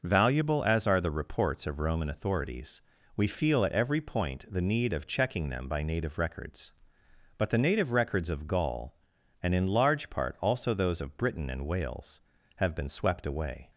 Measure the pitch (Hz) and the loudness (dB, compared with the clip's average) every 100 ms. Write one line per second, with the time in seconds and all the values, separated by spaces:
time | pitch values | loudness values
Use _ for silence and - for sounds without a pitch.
0 | 90 95 117 147 156 147 - 110 107 95 | 4 6 6 4 2 2 4 4 4 4
1 | 85 76 73 - 90 71 - 71 78 82 | 4 -2 -2 0 0 0 -4 -2 0 0
2 | 76 71 98 92 65 62 - - _ _ | -2 -4 -2 -2 -2 -8 -12 -16 _ _
3 | _ - 104 - 156 143 95 101 123 151 | _ 0 0 2 2 4 4 2 0 -2
4 | 151 117 78 67 - 92 90 113 120 78 | -2 -2 -2 -4 -6 -2 2 2 0 -2
5 | - - 131 92 73 64 67 73 78 82 | -4 -2 -2 -2 -4 -6 -4 -4 -2 -2
6 | 80 78 82 - - - - _ - _ | -4 -2 -4 -4 -12 -12 -16 _ -20 _
7 | _ - - - 104 117 139 214 147 120 | _ -20 -20 -4 0 2 2 2 2 0
8 | 113 98 85 78 76 92 76 60 64 _ | 2 -2 -2 -4 -2 0 0 -4 -10 _
9 | _ _ _ _ 90 90 95 107 135 151 | _ _ _ _ 2 2 4 4 4 2
10 | - - 64 - 95 127 - 98 90 85 | -4 -4 -4 -2 -2 0 0 2 0 0
11 | 69 - 120 - 69 65 71 90 69 - | -6 -2 -2 -2 -6 -4 -2 -2 -4 -6
12 | - - _ _ _ - 92 80 69 - | -12 -14 _ _ _ -2 -2 -2 -6 0
13 | 92 87 76 71 73 62 - | 0 0 -4 -2 -4 -6 -14